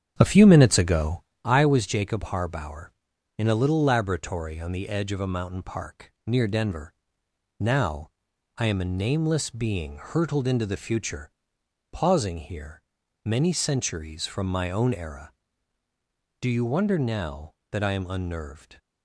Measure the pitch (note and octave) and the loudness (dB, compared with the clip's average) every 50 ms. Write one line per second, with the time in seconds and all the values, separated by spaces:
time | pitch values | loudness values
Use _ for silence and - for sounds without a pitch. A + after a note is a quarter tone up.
0 | _ _ _ - B2+ - - F#3+ G#3+ G3+ F3 D3+ C3+ G#2 - - F2+ E2 F2 D#2 | _ _ _ 2 2 6 8 10 12 12 12 12 10 8 6 2 2 2 2 0
1 | D#2 D#2 E2+ - _ _ _ _ _ G#2+ B2 C#3 D3+ D3 C#3 B2+ A2 - - G#2+ | 0 -2 -4 -8 _ _ _ _ _ 0 2 4 4 4 2 0 0 -2 -4 -4
2 | G2+ - A2 G2 - - - F#2 F2+ F2 F2+ D#2+ D2+ - - D#2 E2 - _ _ | -2 -2 -4 -6 -6 -6 -4 -4 -4 -4 -6 -10 -10 -10 -14 -14 -16 -18 _ _
3 | _ _ _ _ _ _ _ - A2 A2+ A2 A2 B2+ C#3+ D#3+ D#3+ D3+ C#3 B2 A#2 | _ _ _ _ _ _ _ -2 0 2 2 2 2 2 2 2 4 4 2 2
4 | G#2+ F#2+ F2+ E2+ - - F#2+ F2 D#2+ D#2+ D#2 D#2+ E2 F2 F2+ F#2 G2 - G#2 G2+ | 2 0 -4 -4 -4 -6 -6 -6 -6 -6 -8 -8 -6 -6 -4 -6 -6 -4 -4 -4
5 | G2+ G2 G2+ F#2 G2 F#2+ F2+ F2 F2+ F2+ F#2 F#2 - - - F#2 F2 F2 _ _ | -4 -4 -4 -4 -4 -4 -4 -4 -6 -6 -8 -8 -10 -8 -10 -10 -10 -10 _ _
6 | - - _ _ _ A2 A#2 B2+ A#2 G#2 G2+ A2 A2 G#2 F2 D#2 D2+ - _ _ | -20 -20 _ _ _ -2 0 0 0 0 0 -2 -2 -2 -4 -6 -10 -14 _ _
7 | _ _ _ _ _ _ _ _ _ _ _ _ G2+ A2+ C3 C#3+ A#2 E2 D2+ D2+ | _ _ _ _ _ _ _ _ _ _ _ _ -2 0 0 0 0 -2 -4 -8
8 | D#2 - _ _ _ _ _ _ _ _ _ - A#2 A2 G#2 F#2 F2+ F2+ F#2 F#2 | -12 -16 _ _ _ _ _ _ _ _ _ -2 -2 0 0 0 -2 -2 -2 -2
9 | F#2+ A#2 C#3+ D#3+ D#3+ D#3 D#3+ D3 - - - A2+ A#2 A2+ G2+ F2+ D#2 C#2+ C#2+ C#2+ | 0 0 0 0 0 0 0 -2 -4 -6 -8 -6 -4 -4 -2 -4 -6 -8 -12 -14
10 | - - - D#3 E3+ C#3+ D3 D3 B2 C3 B2+ A#2+ A2 F#2+ G2 - - - A2+ A2+ | -16 -4 -2 -2 -2 0 -2 -2 0 0 0 0 0 -2 -4 -8 -4 -4 -4 -4
11 | - - - D2+ D2+ - _ _ _ _ _ _ _ _ _ _ _ _ - - | -4 -6 -10 -10 -14 -18 _ _ _ _ _ _ _ _ _ _ _ _ -6 -2
12 | D#3 F3 F#3+ D#3+ G#2+ F#2+ E2+ E2+ D2 - F#2 D2+ D2 C#2+ D#2 - _ _ _ _ | 0 2 2 2 0 -4 -6 -8 -10 -12 -12 -12 -12 -14 -18 -20 _ _ _ _
13 | _ _ _ _ _ A2 A2 A#2+ D3+ F#3 F3 - - - C#3+ B2+ - - - E2 | _ _ _ _ _ -2 0 2 2 0 0 -2 -2 -2 -2 -2 -2 -4 -6 -8
14 | D#2 D#2+ D#2 E2 - - - - F#2+ F#2+ F#2 F#2 F2+ F2 F2+ G#2 A#2+ B2+ A2+ F2 | -10 -12 -10 -10 -10 -8 -6 -4 -2 -2 -2 -2 -2 -2 -2 0 0 0 -2 -4
15 | E2+ D#2 D2 C#2 D2 - _ _ _ _ _ _ _ _ _ _ _ _ _ _ | -8 -12 -12 -14 -18 -20 _ _ _ _ _ _ _ _ _ _ _ _ _ _
16 | _ _ _ _ _ _ _ _ - B2+ A#2+ A#2+ A#2+ A#2 B2+ F3 G#3 G3+ G3 D#3+ | _ _ _ _ _ _ _ _ -2 -2 0 0 0 0 0 0 0 0 0 0
17 | C3 A#2 A2+ G#2 F2 D#2 C2+ C#2 D#2 - _ _ _ _ - G#2 G#2 G2+ G2 G2 | 0 -2 -2 -2 -4 -6 -8 -10 -14 -16 _ _ _ _ -4 -2 -2 0 -2 -2
18 | F#2 F2 F#2+ F#2 F2+ E2+ E2+ E2 D#2 C#2 C#2+ - - _ - - _ _ _ _ | -4 -4 -4 -4 -4 -4 -6 -6 -8 -12 -14 -20 -20 _ -20 -20 _ _ _ _